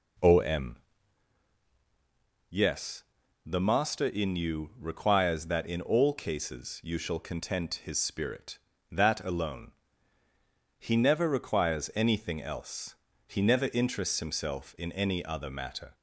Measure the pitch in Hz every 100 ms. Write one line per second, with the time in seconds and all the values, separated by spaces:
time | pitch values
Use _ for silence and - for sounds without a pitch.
0 | _ _ 87 87 58 78 62 58 _ _
1 | _ _ _ _ _ _ _ _ _ _
2 | _ _ _ _ _ 90 98 69 - -
3 | _ _ _ _ - 90 98 123 147 -
4 | 139 104 98 90 82 78 78 127 80 80
5 | 107 98 90 82 80 85 78 87 - 113
6 | 143 143 95 76 - 65 64 - 80 82
7 | - 82 - 85 - 92 82 - - 76
8 | - - 71 53 - - _ _ _ 85
9 | 104 110 92 87 80 64 57 _ _ _
10 | _ _ _ _ _ _ _ _ - 117
11 | 127 151 165 131 - 104 85 80 - 107
12 | 113 104 - 78 - 65 - - - -
13 | _ _ _ 104 101 127 131 120 123 -
14 | 92 - 80 - 76 69 - - 85 92
15 | 98 90 - 80 71 67 65 - 64 _